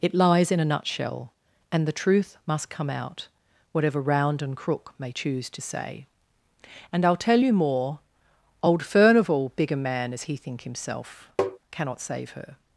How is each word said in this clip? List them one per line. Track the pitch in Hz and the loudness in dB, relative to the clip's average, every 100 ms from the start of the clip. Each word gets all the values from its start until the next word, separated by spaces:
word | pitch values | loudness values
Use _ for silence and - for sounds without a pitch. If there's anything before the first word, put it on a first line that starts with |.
It | 175 | 0
lies | 180 180 175 175 | 4 4 6 4
in | 175 | 2
a | |
nutshell, | 156 147 - - 120 123 123 _ _ _ _ | 0 -2 -4 -6 -8 -8 -14 _ _ _ _
and | 165 156 | -2 -2
the | |
truth | - 190 202 196 - - | -2 2 2 0 -8 -4
must | 151 - | -4 -4
come | - 143 | -8 -6
out | 131 127 - - _ _ _ _ | -6 -10 -14 -20 _ _ _ _
whatever | 165 151 143 | 0 0 0
Round | 135 143 143 147 | 0 2 2 -2
and | 139 131 | -6 -6
Crook | - 156 - - | -4 -4 -6 -12
may | 131 | -10
choose | 123 143 131 123 | -6 -4 -4 -6
to | - | -12
say. | - - - - 135 _ _ _ _ _ - - - | -10 -8 -10 -12 -18 _ _ _ _ _ -20 -20 -6
And | 175 175 | 2 2
I'll | 175 | 2
tell | 226 240 | 2 4
you | 262 | 4
more | 208 151 131 131 151 _ _ _ _ _ _ | 4 2 0 -2 -6 _ _ _ _ _ _
old | 175 170 | 2 2
Furnival, | - 196 214 233 185 143 135 - | 2 6 8 8 4 0 -2 -2
big | 151 | -2
a | 139 | 0
man | 135 127 123 | -2 -4 -4
as | 123 | -6
he | - | -8
think | 143 - 120 | -8 -8 -12
himself, | 123 120 - 120 117 - - - 381 - _ | -10 -10 -8 -10 -10 -20 -8 -4 -4 -6 _
cannot | - 143 120 | -6 -6 -6
save | - 123 127 | -8 -8 -8
her." | - - 143 _ | -14 -16 -20 _